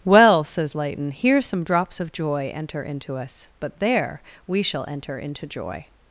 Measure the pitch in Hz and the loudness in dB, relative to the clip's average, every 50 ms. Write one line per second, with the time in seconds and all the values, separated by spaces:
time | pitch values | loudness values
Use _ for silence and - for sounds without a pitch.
0 | _ 185 196 214 233 226 190 160 151 - - 175 160 143 - 156 147 143 - - | _ 8 8 10 10 10 8 6 2 -2 -2 -2 -4 -2 -4 -4 -4 -4 -4 -6
1 | 143 143 139 - - 247 269 277 254 - - 180 165 - 175 170 185 - - - | -6 -6 -6 0 2 4 4 4 2 0 -2 -4 -2 0 0 0 0 -2 -6 -8
2 | 180 156 - - 160 151 143 143 139 131 - 156 156 147 - 151 - - 143 139 | -8 -8 -6 -6 -4 -2 -2 -2 -4 -6 -6 -8 -10 -8 -8 -8 -6 -6 -8 -8
3 | - - 135 131 123 135 - - - _ _ _ - 139 - - 196 220 254 208 | -8 -8 -8 -8 -8 -10 -12 -16 -18 _ _ _ -10 -10 -6 -2 0 0 2 0
4 | 139 - - 151 _ - - - _ - 180 202 196 - - 143 117 - 147 143 | -2 -4 -8 -14 _ -20 -20 -20 _ -4 -2 -2 -2 -2 -4 -6 -6 -6 -8 -10
5 | - - 139 131 - 147 147 - - 147 - 127 87 87 92 - 151 _ _ _ | -8 -10 -10 -8 -8 -10 -10 -10 -12 -12 -10 -10 -8 -8 -10 -12 -14 _ _ _
6 | _ _ | _ _